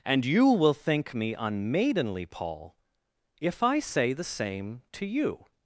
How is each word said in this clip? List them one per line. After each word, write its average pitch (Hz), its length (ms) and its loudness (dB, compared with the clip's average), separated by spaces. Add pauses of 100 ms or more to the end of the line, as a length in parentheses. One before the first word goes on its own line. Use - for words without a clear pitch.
"And 131 220 2
you 202 220 4
will 165 260 6
think 151 400 -2
me 110 200 -2
unmaidenly, 110 920 -2
Paul, 82 500 -10 (640)
if 170 220 -2
I 262 180 2
say 131 340 0
the 151 100 -6
same 104 580 -6 (120)
to - 120 -8
you?" 233 400 -4 (200)